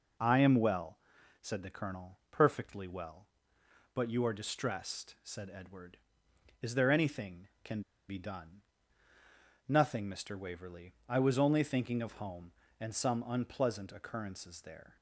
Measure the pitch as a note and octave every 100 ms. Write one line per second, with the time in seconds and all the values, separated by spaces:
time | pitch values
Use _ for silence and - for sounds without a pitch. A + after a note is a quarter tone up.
0 | _ _ A#2 C3 C#3 B2+ A2 F#2 D#2+ -
1 | _ _ - _ - G#2 F#2 - G2+ F#2
2 | F2+ - _ - D3 - - G2+ F#2 F2+
3 | E2 E2 - _ _ _ _ _ _ -
4 | A#2+ A#2 A#2+ G#2 G#2 - B2+ F#2+ - -
5 | - - - - F#2+ F#2+ F2+ F#2+ F2+ -
6 | _ _ _ _ _ _ A#2 B2 C3 D#3
7 | D3+ C3+ G2+ F2 F#2+ _ - A2 G2+ _
8 | - G2 G2+ F#2 D#2+ G2 _ _ _ _
9 | _ _ - - _ _ - D3 C#3+ A#2
10 | G2+ F#2 - G2 F#2+ F2 F2+ F2 F2 _
11 | - B2+ C3+ B2+ C#3+ D3+ D3 B2+ A2+ A#2+
12 | A2 - G2+ F2 F2 _ _ _ A2 G#2
13 | C3 A#2 A#2 B2 A#2 - B2+ A2 G2 G2+
14 | - A#2 G2+ F#2 F2+ E2+ E2+ D#2+ - _